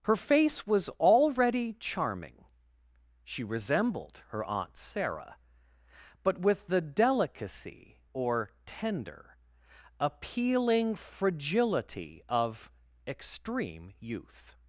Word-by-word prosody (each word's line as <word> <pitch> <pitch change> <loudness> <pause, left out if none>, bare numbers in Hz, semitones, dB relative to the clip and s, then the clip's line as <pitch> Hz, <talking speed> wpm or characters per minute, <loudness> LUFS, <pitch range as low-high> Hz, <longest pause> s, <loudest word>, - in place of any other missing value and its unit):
Her 220 +1 +5
face 295 +7 +3
was 205 -3 +2
already 250 -4 +5
charming. 100 - -4 0.8
She 65 - -7
resembled 115 - -1
her - - -4
aunt - - -4
Sarah, - - -5 0.9
but 190 0 +2
with 205 +2 +2
the 185 +1 +3
delicacy 160 - -1
or 120 -5 -1
tender, 190 - -7 0.6
appealing 230 - +1
fragility 165 - -1
of 115 - -1 0.3
extreme 85 +4 -6
youth. 115 - -11
185 Hz, 85 wpm, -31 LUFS, -, 0.9 s, Her